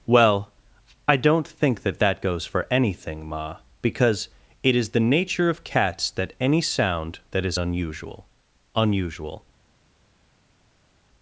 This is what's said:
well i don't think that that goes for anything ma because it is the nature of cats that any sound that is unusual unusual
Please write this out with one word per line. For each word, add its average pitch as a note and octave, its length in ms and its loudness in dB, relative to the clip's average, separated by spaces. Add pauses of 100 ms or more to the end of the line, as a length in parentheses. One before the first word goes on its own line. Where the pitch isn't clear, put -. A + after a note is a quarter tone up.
well A2+ 460 4 (560)
i D3 100 4
don't D3+ 300 2
think C3 360 0
that F#2+ 160 -2
that G2 240 2
goes F2+ 260 -2
for F#2 240 -2
anything F2+ 560 -2
ma D#2 320 -8 (240)
because A#2 460 0 (340)
it B2+ 140 2
is A#2 140 -2
the A#2+ 100 2
nature E3+ 500 0
of D#3+ 140 -8
cats - 480 -2
that F#2+ 280 -6
any C#3+ 200 2
sound E2+ 600 -2 (100)
that F#2 140 -2
is F2+ 140 -2
unusual F2 720 -6 (480)
unusual F#2+ 680 -2 (1800)